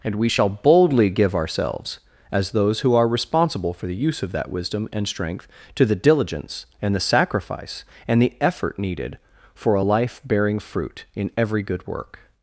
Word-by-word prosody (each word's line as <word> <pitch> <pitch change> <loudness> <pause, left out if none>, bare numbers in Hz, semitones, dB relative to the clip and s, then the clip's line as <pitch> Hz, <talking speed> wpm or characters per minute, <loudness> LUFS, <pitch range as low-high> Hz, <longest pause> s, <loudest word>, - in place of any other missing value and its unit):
And 110 -2 -3
we 115 +2 +1
shall 105 -3 +3
boldly 135 - +6
give 100 0 +1
ourselves, 80 - -3 0.3
as 100 -1 -1
those 105 +1 +1
who 125 -4 +4
are 115 0 +5
responsible 120 - 0
for 90 +1 -9
the 90 - -5
use 150 +4 -2
of 95 - -5
that - - -5
wisdom 90 +5 -4
and 105 -2 -4
strength, 90 -4 -5 0.3
to - - +5
the 105 - +1
diligence 150 -1 +1 0.2
and 100 -1 0
the - - -1
sacrifice - - 0 0.2
and 115 +1 +4
the 125 - +2
effort - - -1
needed 95 -3 -6 0.4
for 110 - 0
a 95 -1 +2
life 105 +5 0
bearing 105 -4 +1
fruit - - -8
in 100 -1 -4
every 110 -2 0
good 90 -2 -6
work. - - -11
105 Hz, 185 wpm, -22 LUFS, 100-120 Hz, 0.4 s, boldly